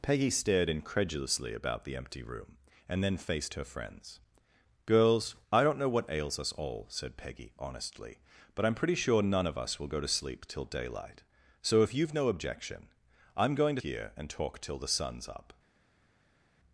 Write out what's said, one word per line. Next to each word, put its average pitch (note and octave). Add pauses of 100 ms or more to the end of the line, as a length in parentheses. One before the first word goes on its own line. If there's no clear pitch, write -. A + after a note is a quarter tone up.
Peggy C#3
stared F#2
incredulously D2+
about A1+
the C2+
empty B1+
room, A1+ (320)
and F#2
then G2
faced D#2+
her C#2+
friends. - (680)
"Girls, A2+ (160)
I A#2
don't C#3+
know C#3
what A#2
ails D2
us D2
all," A#1+
said B1
Peggy B1
honestly, A#1 (380)
"but G#2
I'm A2+
pretty E3
sure A#2
none G2
of D2
us -
will D2
go D2
to C#2+
sleep -
till C2+
daylight. B1 (400)
So, A2
if G#2
you've D#3
no C#3
objection, C2 (500)
I'm B2+
going D3
to C3
here A1+
and D2+
talk -
till C#2+
the C#2
sun's B1
up." - (1200)